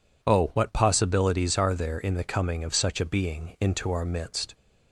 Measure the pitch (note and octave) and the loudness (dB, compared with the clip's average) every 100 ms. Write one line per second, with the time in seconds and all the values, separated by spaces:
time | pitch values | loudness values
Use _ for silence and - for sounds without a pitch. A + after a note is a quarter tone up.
0 | _ _ - G2+ E2 G#2+ - - A2 - | _ _ 2 4 4 0 -2 2 2 4
1 | G2 F#2+ F#2+ F#2 F2 - F#2+ F2+ D#2+ D#2+ | 2 2 2 2 0 2 0 0 -2 -2
2 | G2 F2+ E2+ - F2+ E2+ E2 - G2 - | -2 -2 -2 -2 -2 -2 -2 0 -2 -2
3 | F2 G2+ F2+ D#2 E2 - G2 F2+ G2 F2 | -2 -2 -2 -6 -10 -2 0 0 -2 -2
4 | E2+ F2 D#2 - - - _ _ _ | -2 -4 -4 -8 -10 -14 _ _ _